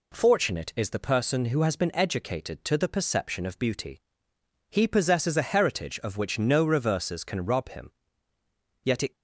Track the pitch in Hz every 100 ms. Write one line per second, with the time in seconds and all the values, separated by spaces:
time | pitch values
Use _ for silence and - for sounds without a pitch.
0 | _ - 233 233 - 85 82 - 107 113
1 | - 131 - 127 120 139 160 143 175 -
2 | 185 127 - 85 - 80 - 151 180 202
3 | - 98 - - 90 - 120 104 - 67
4 | _ _ _ _ _ _ _ 202 220 214
5 | 160 170 170 156 131 196 175 - 71 -
6 | 107 98 104 - 110 147 160 156 117 95
7 | - 85 - 98 90 127 - - 62 _
8 | _ _ _ _ _ _ _ _ 131 123
9 | 135 _